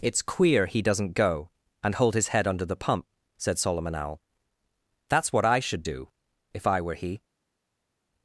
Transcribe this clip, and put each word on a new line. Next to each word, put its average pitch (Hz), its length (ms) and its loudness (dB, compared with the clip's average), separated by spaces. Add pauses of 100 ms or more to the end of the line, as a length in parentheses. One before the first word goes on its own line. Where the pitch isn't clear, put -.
"It's 117 220 -2
queer 151 420 4
he 110 160 -2
doesn't 98 320 0
go 85 380 0 (320)
and 104 100 0
hold 117 220 2
his 110 140 0
head 104 180 2
under 92 180 -2
the 90 100 -4
pump," 107 300 -2 (320)
said 92 220 -2
Solomon 85 340 -2
Owl. 76 260 -8 (880)
"That's 156 220 0
what 107 140 2
I 120 140 4
should 90 240 -6
do, 67 260 -8 (460)
if - 120 -12
I 95 140 2
were 85 160 -4
he." 92 240 -8 (1040)